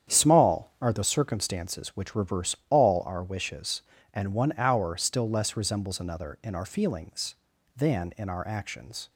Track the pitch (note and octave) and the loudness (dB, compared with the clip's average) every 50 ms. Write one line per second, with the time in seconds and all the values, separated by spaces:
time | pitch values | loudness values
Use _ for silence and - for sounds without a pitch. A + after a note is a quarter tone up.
0 | _ - - - - D3+ E3 E3 C3 F#2+ D#2+ - - - _ _ C3 A#2+ G#2 G#2 | _ 2 2 4 6 8 8 8 8 6 4 0 -6 -14 _ _ 0 0 0 0
1 | G2 - - D3+ C#3+ - A#2+ G2+ - - G2+ F2+ E2 F#2+ - - - - _ G2 | -2 0 2 0 0 0 -2 -4 -2 -4 -4 -6 -6 -8 -10 -10 -10 -10 _ -8
2 | F#2+ - - G#2+ G2+ F2 G2+ F2+ F2 - - _ _ _ C#3 D3+ C3 G#2 F2+ F2 | -8 -4 -2 -2 -2 0 -2 -2 -2 -4 -6 _ _ _ 4 6 6 6 4 2
3 | - - F#2 F2 F#2 F#2 F#2+ F#2 - - - - - - - - _ _ - - | -2 -4 -6 -6 -6 -6 -6 -6 -6 -6 -8 -10 -8 -8 -8 -8 _ _ -20 -20
4 | _ _ _ G#2+ G2+ G2 G2 A2 C3 D3+ - - B2 C3 B2+ A2+ F#2+ E2+ E2+ - | _ _ _ -4 -4 -2 0 2 0 0 0 2 2 4 4 4 2 0 -2 -2
5 | - - - B2+ A#2 A2 A2 A2 G#2 - - A#2 G#2 - A2 G#2 G2 G2 F#2 - | -4 -2 0 0 -2 0 0 0 0 0 -2 -4 -2 -2 -2 -2 -4 -4 -6 -6
6 | F2 F2 E2+ E2 D#2+ D2 C2+ _ - A2+ F#2+ F2 F2+ - - G3+ G#3+ F#3 A2 E2 | -6 -6 -6 -6 -8 -10 -12 _ -8 -6 -6 -6 -6 -4 -2 0 0 0 -2 -4
7 | D#2+ - _ - - - - _ _ _ _ _ _ _ _ B2 C#3+ D#3+ C3+ F2+ | -10 -12 _ -8 -8 -8 -10 _ _ _ _ _ _ _ _ 0 2 2 2 2
8 | F2 F2+ - - G#2+ F#2+ F2+ F2+ - G2 A2 G#2 - - - - A#1+ - A#2 - | -2 -4 -6 -6 -6 -4 -4 -4 -4 -4 -4 -6 -6 -8 -12 -12 -14 -14 -12 -14
9 | - - _ | -14 -14 _